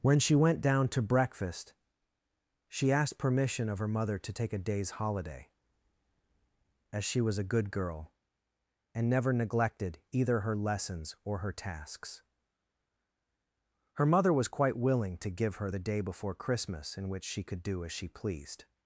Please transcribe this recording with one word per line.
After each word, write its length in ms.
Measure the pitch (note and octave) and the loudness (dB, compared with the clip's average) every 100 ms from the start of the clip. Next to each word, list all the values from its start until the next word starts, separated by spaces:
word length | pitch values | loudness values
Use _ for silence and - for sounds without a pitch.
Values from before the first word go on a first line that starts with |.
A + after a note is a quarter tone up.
When 160 | C3+ C#3+ | 6 6
she 160 | - | 6
went 280 | D3 D#3+ E3 | 6 6 4
down 260 | C#3 C3+ C3 | 2 2 2
to 120 | C3+ | 0
breakfast 720 | G#2+ B2+ B2+ - F#2 - - _ _ _ _ _ _ _ _ _ _ | 4 4 4 -2 -6 -6 -14 _ _ _ _ _ _ _ _ _ _
she 240 | - C3+ | 0 2
asked 280 | C#3 C#3+ - | 4 2 0
permission 500 | C3+ B2+ C3 - A2 | 0 2 0 -2 -4
of 80 | G2+ | -2
her 100 | G#2+ | -2
mother 300 | A2 A2 G2+ | 0 0 -2
to 160 | - | -6
take 200 | G2 A2+ | -6 -4
a 40 | G#2 | -2
day's 340 | F#2+ G2+ G2 | -2 -2 -4
holiday. 600 | - G#2+ G2 E2 C2 - _ _ _ _ _ _ _ _ _ _ _ _ _ _ | -4 -2 -2 -6 -10 -16 _ _ _ _ _ _ _ _ _ _ _ _ _ _
As 120 | G#2+ | -6
she 160 | - B2+ | -2 2
was 180 | A2+ G#2 | 2 0
a 120 | F#2+ | 0
good 200 | A#2 G2+ | 0 0
girl, 440 | G2 F2+ D#2+ D#2+ _ _ _ _ _ _ _ _ | -2 -4 -6 -12 _ _ _ _ _ _ _ _
and 160 | A#2 A#2 | -2 2
never 240 | B2+ B2+ | 2 2
neglected 640 | B2 A2 A#2 A2+ - F#2+ E2 _ | 0 2 2 0 0 -6 -6 _
either 280 | B2+ A#2+ A#2 | 0 2 2
her 160 | G#2+ G#2 | 0 -2
lessons 600 | G#2 G2+ - F2 D2+ - G2+ | 0 -2 -4 -8 -10 -10 -6
or 140 | G2+ | -4
her 120 | G2+ | -4
tasks, 680 | - G2 D#2+ D2 - - - _ _ _ _ _ _ _ _ _ _ _ _ _ _ _ _ _ | -6 -10 -10 -12 -14 -14 -16 _ _ _ _ _ _ _ _ _ _ _ _ _ _ _ _ _
her 120 | - D3 | 0 4
mother 260 | F3 F#3 | 6 6
was 160 | D3 A#2 | 4 2
quite 300 | - C3+ A#2+ | 2 0 2
willing 400 | B2+ B2+ G2 F2 | 2 2 0 -4
to 120 | G#2+ | -6
give 260 | F2+ A2 - | -2 -2 0
her 140 | G2+ | -4
the 120 | F#2+ | -2
day 220 | F2+ G#2 | -2 -2
before 340 | G2 - G2+ | -2 -4 -6
Christmas 640 | F2+ - A#2+ - E2 - - | -6 -2 -2 -2 -8 -8 -8
in 100 | F#2+ | -6
which 160 | F#2+ | -6
she 180 | - - | -6 -8
could 200 | - F#2 | -6 -6
do 200 | G2+ F#2 | -4 -6
as 100 | E2+ | -6
she 160 | - F2+ | -8 -10
pleased. 580 | - A2 D#2+ C#2 - - _ | -6 -6 -6 -10 -16 -18 _